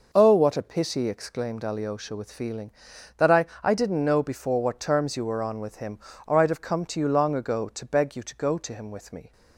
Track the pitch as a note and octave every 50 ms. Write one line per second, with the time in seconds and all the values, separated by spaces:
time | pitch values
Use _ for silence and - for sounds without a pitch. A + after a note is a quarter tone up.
0 | _ _ _ G3 G#3+ A3 G#3+ F3+ D3+ C#3+ - D3 - _ - E3+ E3 - - C#3
1 | B2 A2+ G2+ - - - - B2+ A#2+ A#2 A2+ A2+ A#2 G#2+ G#2+ A2 G#2+ G#2+ G#2 G#2
2 | - - A2 G#2 G#2 - - - A#2+ A#2 A2+ A2 G#2 A2 _ _ - - - -
3 | - - _ - D#3+ D#3+ E3 E3 E3 - - - - G3 G#3+ G#3 A#3+ G3+ F#3 D3+
4 | C#3+ D3 D3 D3+ C#3+ C#3 B2+ - - C3 B2+ B2 A#2+ B2 A#2+ _ - - D3 D3
5 | D3 C#3+ - C3 A#2 A2+ A2+ A2+ A2+ A2 A2 A2 G#2+ G#2+ - - A#2+ G#2+ G#2 -
6 | - - - - - - D3 D#3 D#3+ D#3 D#3+ - - - F3 E3+ F3 - - E3
7 | D3+ C#3+ C#3 C#3+ D3 D3+ D3 C3+ A#2 - A#2 A2+ G#2+ G#2 _ - - - - C#3+
8 | D3 C#3 - B2+ A2+ - - - D3 C#3+ D#3 E3+ - - A#2 G#2+ G#2+ G#2 G#2 G2
9 | - - - F2 - - _ _ _ _ _